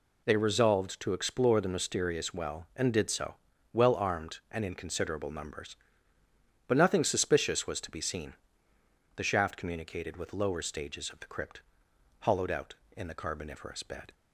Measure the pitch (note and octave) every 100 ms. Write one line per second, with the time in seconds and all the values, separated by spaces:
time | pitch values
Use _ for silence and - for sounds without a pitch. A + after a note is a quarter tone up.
0 | _ _ - G#2+ G#2+ G2+ A2+ G2 F#2+ -
1 | - F#2 - - B2 G#2+ F#2+ F#2 - G#2
2 | F2+ E2 - F2+ D#2 D#2 E2+ - B2+ A2
3 | F#2 - - - _ _ _ G#2+ B2 G#2+
4 | G2 E2+ D#2+ - _ A2 G2 F2+ F2 -
5 | F2 D#2 C#2+ D2+ D2+ - - - _ _
6 | _ _ _ _ _ _ - B2+ F3+ F#3+
7 | C3 - - D3 - D#2+ - D2 - D#2+
8 | - F2+ C#2+ - _ _ _ _ _ _
9 | _ - A#2+ A2 G2 - F2+ E2 D#2+ E2+
10 | E2 D#2+ D#2+ F#2+ G2+ E2+ - - D2 F2
11 | - - - - D2+ - _ _ _ _
12 | _ _ - F#2+ F2+ D#2 C2+ - _ -
13 | F2 D#2+ E2+ D#2 D2+ C2+ - - - C2+
14 | - _ _